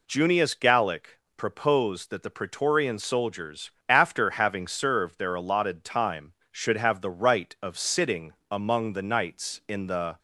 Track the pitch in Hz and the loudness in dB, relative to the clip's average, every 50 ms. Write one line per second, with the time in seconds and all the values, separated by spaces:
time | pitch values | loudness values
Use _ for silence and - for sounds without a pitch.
0 | _ - - 135 151 170 180 175 160 139 - _ - 120 123 123 110 95 85 78 | _ -4 0 2 2 4 4 4 4 2 2 _ 6 6 6 6 4 2 -2 -6
1 | - - - _ _ _ _ - - 101 - - - 147 147 135 120 104 92 85 | -10 -18 -20 _ _ _ _ -6 -6 -6 -6 -2 2 2 4 4 2 0 -4 -6
2 | - - 101 92 - - _ - 107 92 - - 143 147 151 151 143 131 113 101 | -8 -10 -10 -10 -10 -12 _ -8 -8 -8 -4 -2 0 2 2 2 0 0 -4 -6
3 | - - 131 123 120 113 95 90 82 78 76 - - - _ _ _ - 123 143 | -4 -2 -2 0 0 -2 -6 -8 -12 -12 -12 -14 -16 -16 _ _ _ 4 6 6
4 | - - - - 113 95 - - 107 104 95 95 90 - - - - 139 131 110 | 6 4 2 0 0 0 2 2 0 2 2 -2 -6 -6 -6 -4 -2 0 0 0
5 | 90 85 - _ 101 90 90 87 90 92 98 104 104 98 85 82 _ - - 123 | -2 -2 -4 _ -4 -2 -2 -4 -2 0 0 0 0 0 -4 -6 _ -6 -2 -2
6 | 113 101 85 78 76 73 _ _ _ _ _ - - 123 113 107 117 113 107 92 | -2 -2 -4 -8 -12 -18 _ _ _ _ _ -6 -2 -2 0 2 2 0 0 0
7 | 95 98 87 87 110 123 123 95 85 _ - _ - 92 82 - - - - - | -4 -8 -6 2 2 4 4 4 0 _ -14 _ -10 -10 -8 -6 -4 -2 0 0
8 | 175 131 101 85 80 78 - _ _ _ 101 101 101 107 117 117 113 110 98 98 | 0 0 -2 -4 -6 -14 -20 _ _ _ -6 -4 0 0 0 0 0 -2 -4 -6
9 | 95 101 117 117 95 85 - - - - - - _ - 104 101 95 92 92 87 | -4 -2 -2 -2 -2 -2 -6 -10 -10 -10 -10 -12 _ -8 -6 -6 -4 -4 -4 -4
10 | 87 85 80 _ | -4 -4 -6 _